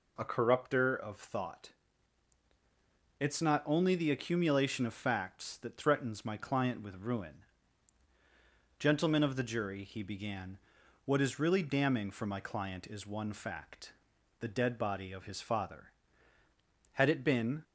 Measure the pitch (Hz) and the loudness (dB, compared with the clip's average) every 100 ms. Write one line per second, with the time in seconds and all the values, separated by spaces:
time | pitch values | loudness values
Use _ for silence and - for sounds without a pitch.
0 | _ - 117 - 117 127 - 131 127 131 | _ -10 -4 0 4 4 4 2 4 0
1 | 107 101 - 107 90 - - _ _ _ | -6 -14 -6 -6 -4 -8 -20 _ _ _
2 | _ _ _ _ _ _ _ _ _ _ | _ _ _ _ _ _ _ _ _ _
3 | _ _ 143 - 160 147 151 156 185 180 | _ _ -2 2 2 2 2 2 4 4
4 | 160 139 - 175 170 139 139 - 120 - | 2 0 0 2 4 4 2 0 -2 0
5 | 127 110 92 - - - 117 - 151 143 | 0 0 -2 -10 -14 -10 -12 0 2 2
6 | 127 104 117 107 - 135 123 117 104 92 | 0 -6 -6 -8 -2 0 2 -2 -10 -8
7 | 107 120 85 - - _ _ _ _ _ | -4 -4 -4 -14 -20 _ _ _ _ _
8 | _ _ _ _ _ _ _ _ 143 147 | _ _ _ _ _ _ _ _ 2 4
9 | 165 151 147 131 120 117 101 98 98 110 | 4 4 2 0 -2 -2 -4 -6 -8 -8
10 | 95 101 104 98 92 98 _ _ - _ | -6 -6 -6 -8 -10 -14 _ _ -20 _
11 | - 139 135 - 160 190 151 139 139 123 | 0 2 2 2 2 2 2 2 2 2
12 | 101 - 107 98 - 110 95 92 - 104 | -2 -4 -4 -4 -4 -4 -4 -8 -10 -12
13 | 101 107 107 110 107 82 76 - - - | -8 -6 -4 -6 -8 -8 -12 -18 -18 -20
14 | _ _ _ _ 113 101 123 117 104 98 | _ _ _ _ -6 0 0 0 -2 -2
15 | 95 95 - 95 - 113 90 78 - _ | -8 -12 -10 -12 -2 -2 -2 -10 -20 _
16 | _ _ _ _ _ _ _ _ _ - | _ _ _ _ _ _ _ _ _ 2
17 | 135 156 131 127 113 151 - | 4 4 2 2 2 -2 -6